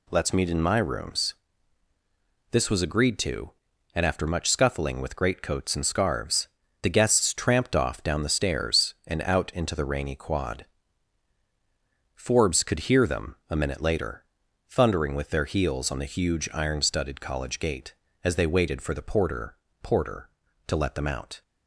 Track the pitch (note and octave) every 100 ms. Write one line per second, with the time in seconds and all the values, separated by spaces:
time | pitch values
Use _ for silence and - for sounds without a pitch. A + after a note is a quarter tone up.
0 | _ E2+ - F#2 F2+ E2 E2 A2+ E2+ A1
1 | - - - - _ _ _ _ _ _
2 | _ _ _ _ _ A#2 - G2+ F2 G2+
3 | B2+ G#2 - A1 - _ _ _ _ F2
4 | E2+ - D#2 E2 - - B2+ - D2 B1+
5 | C2 - F#2 - - C#2 - - - -
6 | F#2+ B1 A1 - - _ _ _ F#2+ F#2+
7 | A2 - - - - B2 B2 D#2 B1+ -
8 | D#2 D2+ D2 - G2 C#2+ A#1+ - - -
9 | - D#2+ - F#2 F2 F2+ D#2+ D#2+ C2+ C#2
10 | C#2 C2+ - D2 B1+ A#1 - _ _ _
11 | _ _ _ _ _ _ _ _ _ _
12 | _ _ - B2 G#2 D#2+ - D#2 - C3
13 | G#2 A#1 A1 - _ D#2+ D2 C2 D#2+ E2
14 | A#1 - _ _ _ _ _ - A#2+ F2+
15 | D2 C#2+ C#2+ D#2+ C#2+ G2+ F2+ C2 C2 C2+
16 | C#2 - F2 E2 - D#2+ D#2 D2+ - D#2
17 | C#2 C2 - C2 C2 - E2 C2+ - _
18 | _ _ F2+ F2 E2 F2+ E2 C#2 - D2
19 | - A2 F2 B1 A1 _ _ _ - G#2+
20 | - G1+ - _ _ _ - E2 C#2 -
21 | D2 B1 - - _ _